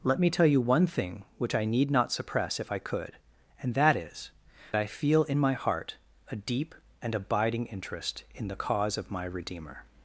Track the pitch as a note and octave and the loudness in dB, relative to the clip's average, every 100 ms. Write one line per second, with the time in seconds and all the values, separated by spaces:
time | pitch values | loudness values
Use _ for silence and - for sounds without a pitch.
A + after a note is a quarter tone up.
0 | E3+ C#3 F3 - D#3+ C#3 A#2+ C3+ F3+ - | 0 2 2 4 4 6 4 4 4 0
1 | F2+ F#2+ - - A#2+ A2+ A2 A#2 C#3 C#3 | -4 -8 -16 -6 -2 0 0 2 2 2
2 | B2 - - B2+ F2 - - G2+ - F#2+ | 2 -4 -2 -2 -2 -6 -4 -6 -4 -4
3 | E2 - _ _ _ - B2+ A#2 D#3 A#2 | -6 -14 _ _ _ -6 -4 4 4 4
4 | D#2+ - - - - - - G#2+ G#2 - | -4 -12 -16 -18 -20 -20 -2 0 0 -2
5 | D3 D#3 C#3+ C#3+ C3+ B2+ - E2 - - | 4 4 4 2 2 2 0 -2 -6 -16
6 | _ _ - A2+ - B2 D#3 - _ _ | _ _ -10 -8 -4 -4 -4 -12 _ _
7 | A2+ A2 F#2+ G#2+ A2+ A2+ A#2+ G2 - E2+ | -4 -4 0 0 2 0 -4 -6 -8 -6
8 | - - - - G2+ F#2+ - G#2+ G#2 G#2 | -8 -8 -16 -8 -6 -4 0 0 0 -2
9 | F#2+ F#2 F2+ F2+ E2+ F2 D2+ B1 - - | -4 -6 -4 -6 -6 -10 -10 -14 -20 -20